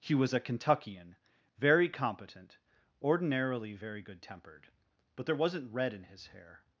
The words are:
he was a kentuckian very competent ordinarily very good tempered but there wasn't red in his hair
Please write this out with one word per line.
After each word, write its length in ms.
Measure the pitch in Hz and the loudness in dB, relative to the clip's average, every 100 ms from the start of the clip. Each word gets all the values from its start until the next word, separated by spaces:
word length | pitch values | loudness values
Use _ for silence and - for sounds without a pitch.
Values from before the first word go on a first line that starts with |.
he 120 | - | 2
was 180 | 143 131 | 2 4
a 60 | 127 | 0
kentuckian 760 | - 120 - 147 107 95 87 90 _ _ _ - | -2 -2 2 2 0 -16 -18 -20 _ _ _ 0
very 280 | 139 160 175 | 6 6 4
competent 680 | - 127 101 98 95 92 - _ _ _ _ | 0 -4 -4 -14 -20 -20 -20 _ _ _ _
ordinarily 720 | 139 170 170 131 131 123 107 | 0 2 2 0 0 -2 -6
very 260 | 101 107 104 | -10 -10 -10
good 180 | 101 90 | -12 -16
tempered 500 | - 92 85 76 - _ _ _ _ | -14 -14 -14 -20 -20 _ _ _ _
but 120 | - 131 | -8 -2
there 80 | |
wasn't 360 | 147 165 175 123 | 0 0 -2 -6
red 220 | 117 127 | -2 -2
in 120 | 104 | -4
his 220 | 90 98 - | -16 -20 -20
hair 360 | 98 85 85 _ _ | -20 -20 -20 _ _